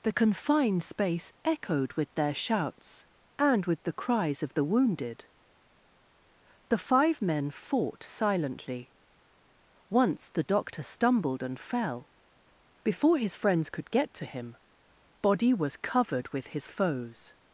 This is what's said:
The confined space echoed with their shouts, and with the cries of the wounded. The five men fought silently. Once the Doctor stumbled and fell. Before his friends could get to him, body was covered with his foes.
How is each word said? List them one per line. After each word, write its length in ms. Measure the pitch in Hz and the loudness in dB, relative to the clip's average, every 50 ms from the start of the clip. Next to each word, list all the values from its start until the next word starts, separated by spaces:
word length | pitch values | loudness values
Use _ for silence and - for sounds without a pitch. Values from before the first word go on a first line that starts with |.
| - | -2
The 100 | 220 | -2
confined 680 | 208 - 226 220 196 - - - 294 302 277 220 190 175 | 0 2 2 2 2 0 2 2 4 4 4 4 2 0
space 520 | 165 - - - 208 180 170 170 - - _ _ _ | -2 -2 -4 -2 0 0 0 -2 -6 -10 _ _ _
echoed 500 | 320 320 - - - 165 143 135 - - | -2 -2 -2 -2 -2 0 0 0 -2 -2
with 200 | - 151 _ _ | -4 -4 _ _
their 200 | 165 147 147 143 | 0 0 0 0
shouts, 720 | - - - 226 202 156 131 - _ - - - - - _ _ _ _ _ _ - | -2 -2 0 0 0 0 -2 -4 _ -16 -16 -16 -16 -18 _ _ _ _ _ _ 0
and 280 | 285 285 262 208 175 | 2 4 4 2 2
with 160 | 180 170 - | 0 -2 0
the 100 | _ 175 | _ -6
cries 500 | - - - - 240 220 180 151 143 - | -6 -4 -2 0 0 2 2 0 0 -2
of 120 | 160 139 - | -4 -2 0
the 100 | 151 143 | 0 0
wounded. 640 | 151 202 247 269 240 180 - 131 117 113 - - _ _ _ _ _ _ _ _ _ _ _ _ _ _ _ _ _ _ _ _ _ _ _ _ _ _ _ _ _ | 2 4 4 4 2 2 -2 -4 -8 -8 -12 -18 _ _ _ _ _ _ _ _ _ _ _ _ _ _ _ _ _ _ _ _ _ _ _ _ _ _ _ _ _
The 80 | 240 185 | -2 -2
five 420 | - - 254 262 294 330 311 - | 0 2 4 4 4 4 2 0
men 300 | 214 175 156 147 139 147 | 0 0 0 0 -2 -4
fought 520 | - - - - - 254 165 120 - _ | -6 -10 -8 -4 -2 -2 0 -2 -4 _
silently. 920 | - - - - 220 208 202 180 151 131 127 - - - 127 123 123 _ _ _ _ _ _ _ _ _ _ _ _ _ _ _ _ _ _ _ _ _ | -12 -12 -4 -2 0 0 0 0 -2 -4 -6 -8 -10 -10 -10 -10 -10 _ _ _ _ _ _ _ _ _ _ _ _ _ _ _ _ _ _ _ _ _
Once 400 | 196 240 254 190 135 - - - | 2 4 4 4 2 -2 -8 -4
the 140 | - 175 151 | -4 -4 0
Doctor 380 | - 196 208 - - - - | 2 0 0 0 -2 -10 -10
stumbled 600 | 139 - - - 233 240 254 226 165 139 131 127 | -10 -12 -2 2 2 4 4 4 2 0 -2 -2
and 180 | 131 127 127 - | -4 -6 -8 -8
fell. 520 | - - - 240 226 165 123 120 - _ _ _ _ _ _ _ _ _ _ _ _ _ _ _ | -8 -4 -4 -2 -2 -2 -4 -6 -10 _ _ _ _ _ _ _ _ _ _ _ _ _ _ _
Before 360 | _ 220 202 - - 311 349 277 | _ -4 -2 2 4 4 4 4
his 180 | 226 190 - | 2 -2 -2
friends 320 | - - 208 180 165 160 - | 0 2 2 4 4 0 -2
could 220 | - - 160 - | -6 -10 -8 0
get 240 | - 240 294 - - | 0 0 0 0 -6
to 100 | - 147 | -10 -10
him, 320 | - - 127 120 117 113 _ _ _ _ _ _ _ _ _ _ _ _ _ | -8 -8 -10 -10 -10 -14 _ _ _ _ _ _ _ _ _ _ _ _ _
body 320 | - 202 202 175 233 247 | 2 2 4 4 4 4
was 240 | 254 190 151 139 - | 4 4 2 -2 -2
covered 540 | - - - - 254 240 - 147 127 123 - | -6 -10 0 0 0 2 2 -2 -4 -4 -4
with 180 | - 139 - - | -6 -6 -6 -4
his 180 | - 151 - | -8 -8 -8
foes. 680 | - - - 196 175 143 127 120 117 113 - - - - _ _ _ | -8 -2 0 0 0 0 -2 -6 -8 -12 -14 -16 -16 -18 _ _ _